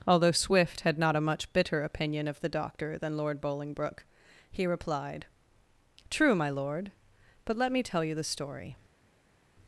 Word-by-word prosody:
Although 175 -1 +7
Swift 180 +1 +4
had 165 -2 +2
not 160 -1 +4
a 150 - +3
much 155 0 -1
bitter 170 -4 +2
opinion 150 -1 -3
of 145 -1 -6
the 170 - -1
Doctor 155 0 -5
than 155 -1 -4
Lord 150 -1 -2
Bolingbroke, 145 +1 -5 0.5
he 190 -2 -1
replied, 150 -5 -4 0.8
"True, 300 -7 +5
my 150 -5 +1
Lord; 145 +8 -4 0.5
but 225 -1 -2
let 255 +1 +2
me 255 -1 +2
tell 170 -7 -1
you 155 0 -2
the 160 - -3
story. - - -6
155 Hz, 160 wpm, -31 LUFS, 150-175 Hz, 0.8 s, Although